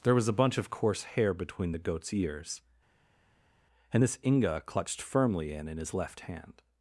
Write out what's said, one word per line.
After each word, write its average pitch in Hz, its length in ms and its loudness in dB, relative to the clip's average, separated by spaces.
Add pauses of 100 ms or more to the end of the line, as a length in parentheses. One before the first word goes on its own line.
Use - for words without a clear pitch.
There 123 120 6
was 117 120 4
a 117 60 2
bunch 123 240 4
of 104 140 -4
coarse - 320 0
hair 107 280 0
between 87 420 -4
the 82 60 -4
goat's 82 360 -4
ears, 78 480 -4 (1300)
and 120 140 6
this - 240 2
Inga 110 360 2
clutched - 380 -4
firmly 92 520 0
in 76 160 -8
in 78 100 -8
his 80 160 -6
left 90 260 -6
hand. - 420 -14 (180)